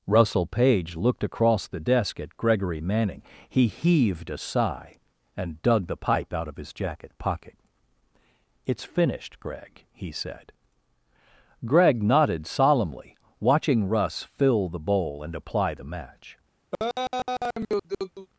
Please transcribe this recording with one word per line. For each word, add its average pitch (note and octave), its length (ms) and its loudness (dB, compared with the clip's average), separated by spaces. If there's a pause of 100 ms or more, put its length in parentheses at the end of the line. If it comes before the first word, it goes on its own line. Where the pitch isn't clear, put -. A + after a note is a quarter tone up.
Russell G2+ 400 4
Page G#2 480 2
looked G#2 280 0
across A2+ 440 0
the F#2+ 120 -8
desk A#2 400 0
at - 180 -10
Gregory G2 440 0
Manning. G2+ 400 -2 (260)
He B2+ 200 2
heaved G#2+ 640 2
a D2+ 80 -6
sigh - 600 -4 (400)
and F2 240 -6
dug A2 260 4
the E2+ 100 -4
pipe - 360 -2
out E2 140 -4
of D2 100 -12
his D2+ 160 -12
jacket D#2+ 460 -8
pocket. - 360 -6 (1080)
"It's - 180 -4
finished, - 560 -2
Greg," - 520 -12
he F2 200 -8
said. - 420 -12 (1120)
Greg C#3 360 4
nodded G#2 460 2
solemnly, B2 680 0 (240)
watching A#2+ 460 2
Russ F#2+ 380 -2
fill A#2 460 2
the E2 100 -6
bowl D#2+ 420 0
and D#2+ 140 -8
apply E2+ 400 -2
the - 80 -16
match. D2+ 560 -12 (2000)